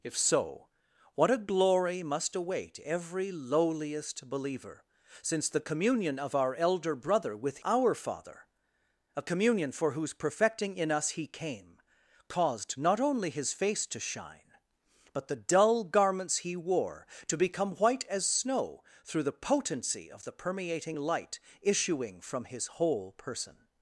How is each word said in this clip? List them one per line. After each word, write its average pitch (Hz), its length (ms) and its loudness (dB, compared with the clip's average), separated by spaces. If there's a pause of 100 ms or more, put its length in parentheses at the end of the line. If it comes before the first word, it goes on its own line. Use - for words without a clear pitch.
If 123 140 -8
so, 90 500 2 (480)
what 165 160 6
a 262 60 4
glory 185 640 4
must 156 320 -2
await 170 440 -4
every 175 520 -4
lowliest 151 960 0
believer, 135 560 -6 (380)
since 156 280 0
the 147 120 0
communion 175 560 0
of 139 160 -4
our 131 220 2
elder 170 400 2
brother 135 400 0
with 131 280 -4
our 226 320 4
Father, - 520 -8 (680)
a 143 80 -4
communion 185 480 2
for 147 220 0
whose 151 200 -4
perfecting 202 640 0
in 160 140 0
us 151 200 0
he 160 140 -6
came, 107 540 -10 (480)
caused 139 500 0
not 170 220 4
only 247 320 0
his 139 220 -4
face 202 340 0
to - 120 -10
shine, 80 440 -10 (680)
but 135 140 -4
the 143 80 -2
dull 208 480 4
garments 190 560 2
he 180 160 -4
wore 156 520 -2 (200)
to 160 100 -2
become 180 400 0
white 240 300 2
as 190 200 -4
snow 220 560 -2 (200)
through 156 200 -2
the 135 100 -2
potency 120 800 -2
of - 120 -16
the - 80 -10
permeating 170 680 -6
light 147 440 -4 (220)
issuing 131 580 0
from 123 240 -6
his 120 220 -8
whole 117 480 -2
person! - 540 -10 (140)